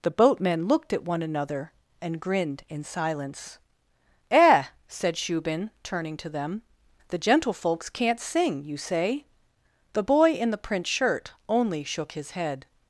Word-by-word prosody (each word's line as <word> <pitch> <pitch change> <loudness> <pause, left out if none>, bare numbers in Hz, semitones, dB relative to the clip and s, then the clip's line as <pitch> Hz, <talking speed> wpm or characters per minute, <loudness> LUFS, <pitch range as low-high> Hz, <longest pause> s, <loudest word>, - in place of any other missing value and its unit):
The 170 - +1
boatmen 180 - +4
looked 310 +4 +2
at - - -2
one 170 -1 -2
another 145 -2 -5 0.3
and 165 -1 -5
grinned 180 -6 -2
in 150 -1 -8
silence. 150 -4 -6 0.7
'Eh?' 335 +1 +9 0.2
said 170 -3 -2
Shubin, 170 +5 -3
turning 165 -4 -6
to 165 - -9
them, 155 +8 -6 0.5
'the 180 - -4
gentlefolks 205 - +1
can't 235 -1 0
sing, 315 - -1
you 145 -1 -8
say?' 190 - -2 0.7
The 215 - 0
boy 305 +9 +6
in 235 -6 -1
the 210 - -3
print 195 -4 -4
shirt 255 -2 0 0.2
only 220 -9 +1
shook 155 +2 -6
his 150 -2 -10
head. 150 -7 -5
175 Hz, 150 wpm, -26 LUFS, 155-225 Hz, 0.7 s, Eh